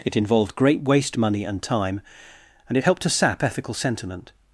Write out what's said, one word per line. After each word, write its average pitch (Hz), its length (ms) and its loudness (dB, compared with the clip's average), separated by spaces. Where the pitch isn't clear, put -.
It - 140 -2
involved 107 380 2
great 135 260 2
waste 139 380 2
money 104 260 0
and 95 180 -4
time, 101 380 -2
and 123 80 0
it 131 60 0
helped 180 180 2
to - 80 0
sap - 340 0
ethical 123 300 -4
sentiment. 104 580 -6